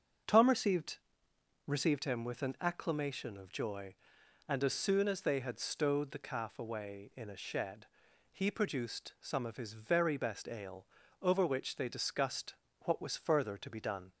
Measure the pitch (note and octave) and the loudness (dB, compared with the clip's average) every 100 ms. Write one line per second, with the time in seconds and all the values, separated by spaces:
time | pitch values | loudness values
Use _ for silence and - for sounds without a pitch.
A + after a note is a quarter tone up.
0 | _ _ - A3 B3+ B3+ G3+ F3+ - - | _ _ 6 8 8 6 2 2 -2 -14
1 | _ _ _ _ _ _ - C#3 E3 C#3+ | _ _ _ _ _ _ -4 2 2 2
2 | D3+ A#2+ A#2 A#2+ C3 - F3 - - D3+ | 0 -2 -2 -2 -4 0 -2 0 -2 0
3 | C#3+ - B2 G2 G2 - A#2 G2+ G2 - | -2 -4 -8 -8 -10 -4 -2 -2 -8 -12
4 | _ _ - _ - C#3 C#3 - - G3 | _ _ -20 _ -4 2 2 2 2 4
5 | G3+ F#3+ - C#3 B2 A2 - - D3 C#3+ | 2 0 0 0 -2 -6 -8 0 2 2
6 | C#3+ C#3 - B2+ A2 - A2+ A2 G#2 G2+ | 0 -8 -6 -4 -4 -6 -6 -4 -6 -10
7 | G2+ - G#2+ G2 - C#3+ G2 G#2+ - _ | -12 -10 -10 -10 -6 -4 -4 -8 -18 _
8 | _ _ _ - G3 G3+ G3 C3+ A#2 - | _ _ _ -2 -2 0 -2 0 -4 -8
9 | - _ - C#3+ A#2+ A2+ A2 A2 G#2+ E3+ | -12 _ -4 -4 -4 -6 -10 -10 0 2
10 | E3+ C#3+ A#2+ G2+ - A#2 G2 F#2+ - _ | 2 0 -4 -4 -8 -8 -8 -12 -16 _
11 | _ _ F3+ F3+ E3+ C3+ - - B2+ B2 | _ _ 2 4 4 2 -2 -6 -6 -4
12 | - - C3 - - - _ _ - E3 | -4 0 0 -2 -10 -16 _ _ -2 -2
13 | C#3+ - - D3+ G#2+ G2+ - A2 A2 G2 | -2 -6 2 2 2 -6 -8 -6 -4 -4
14 | F#2 _ | -8 _